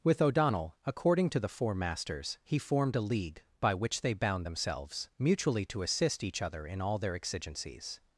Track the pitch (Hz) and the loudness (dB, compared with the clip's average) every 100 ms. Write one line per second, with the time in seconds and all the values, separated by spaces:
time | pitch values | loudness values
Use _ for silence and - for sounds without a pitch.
0 | 160 160 147 131 151 98 80 _ - - | 4 6 6 6 4 2 -2 _ -6 2
1 | 170 175 180 131 101 - 117 92 90 80 | 4 6 4 2 -2 0 0 2 0 -2
2 | - 73 73 - _ 147 - 139 139 123 | -4 -6 -6 -10 _ -4 0 0 2 0
3 | 104 113 85 78 _ _ 110 92 113 - | 0 -2 -2 -10 _ _ 2 2 0 0
4 | 127 101 104 95 85 80 - 73 71 - | -2 0 0 0 -4 -4 -4 -4 -8 -10
5 | - _ 139 196 156 113 95 104 90 - | -12 _ 0 2 2 0 -2 -4 -2 0
6 | 165 - 101 - 87 80 76 95 95 104 | 0 0 -6 -4 -6 -6 -8 -4 -2 -2
7 | 101 87 - 90 80 73 - 57 - - | -2 -4 -6 -8 -8 -10 -10 -12 -12 -14
8 | _ | _